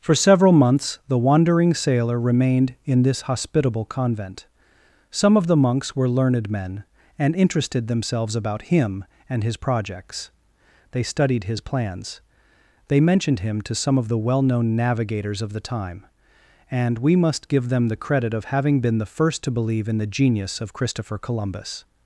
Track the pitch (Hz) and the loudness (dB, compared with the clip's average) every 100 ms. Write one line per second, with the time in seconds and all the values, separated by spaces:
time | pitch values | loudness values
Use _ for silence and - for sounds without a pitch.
0 | - 151 196 190 190 165 123 139 - - | 2 2 6 6 8 6 6 2 -2 -12
1 | - 127 123 151 165 170 170 165 - 123 | -4 0 4 4 4 4 2 2 0 0
2 | 117 120 120 120 131 127 131 - - 127 | 0 0 2 2 2 2 0 -2 0 2
3 | 127 131 - 123 - 156 135 113 107 - | 2 0 -4 -6 -2 0 0 -2 -6 -4
4 | 123 107 95 92 - _ _ _ _ _ | -2 -4 -8 -16 -20 _ _ _ _ _
5 | _ - 202 214 170 160 127 131 - 135 | _ 0 4 4 4 4 4 0 -4 -2
6 | 127 123 131 123 104 104 92 98 - _ | 0 2 2 0 -2 -6 -6 -10 -14 _
7 | _ - 143 175 190 165 - 127 113 117 | _ -2 -2 2 2 2 -2 -4 -2 -2
8 | - 117 113 113 107 107 - 175 110 95 | -2 -4 -4 -4 -4 -6 0 0 2 -4
9 | 98 _ _ 123 110 113 - 120 101 90 | -12 _ _ -4 -4 -4 -4 -4 -4 -12
10 | - - - _ _ _ _ _ _ 123 | -14 -16 -16 _ _ _ _ _ _ -6
11 | 117 - 139 120 92 110 - 135 107 92 | -4 0 0 0 -4 -8 -6 -4 -4 -8
12 | 104 - _ _ _ _ _ _ _ 143 | -14 -18 _ _ _ _ _ _ _ 2
13 | 160 185 165 120 107 107 - 110 - 135 | 4 2 0 -2 -2 -4 -6 -6 0 0
14 | 110 117 110 131 135 123 117 113 120 117 | 0 -2 0 0 2 2 0 0 0 -2
15 | 107 107 101 101 110 107 - 120 92 90 | -4 -4 -4 -6 -6 -8 -8 -8 -8 -12
16 | - _ _ _ _ _ _ 127 120 113 | -20 _ _ _ _ _ _ -2 -2 0
17 | 139 180 165 - - 139 123 127 117 110 | 2 4 2 -2 -2 -2 0 0 0 -2
18 | - 143 117 110 - 139 143 143 120 113 | -2 0 0 -4 -2 -2 2 2 2 0
19 | 107 - 160 - - 120 113 110 107 110 | -2 0 0 0 -4 -2 -2 -2 -2 -2
20 | 107 101 135 110 95 - 110 - 120 - | -2 2 2 2 -2 -8 -10 -6 -6 -4
21 | - 107 - 117 104 98 - - _ _ | -8 -8 -6 -4 -4 -8 -12 -14 _ _